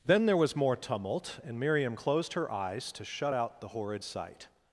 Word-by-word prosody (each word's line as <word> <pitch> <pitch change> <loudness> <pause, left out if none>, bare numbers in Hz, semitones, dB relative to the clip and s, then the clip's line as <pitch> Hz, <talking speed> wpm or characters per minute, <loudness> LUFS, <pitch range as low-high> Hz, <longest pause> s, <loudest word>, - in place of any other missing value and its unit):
Then 200 +6 +7
there 200 -4 +6
was 155 -4 +4
more 135 -3 +4
tumult, 110 - -4
and 115 -1 -8
Miriam 140 -4 +2
closed 150 - 0
her 170 -2 -1
eyes 95 -2 -4
to - - -11
shut 145 -2 -1
out 120 -3 -2
the - - -9
horrid 105 -2 -5
sight. 105 0 -8
135 Hz, 205 wpm, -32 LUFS, 110-155 Hz, -, Then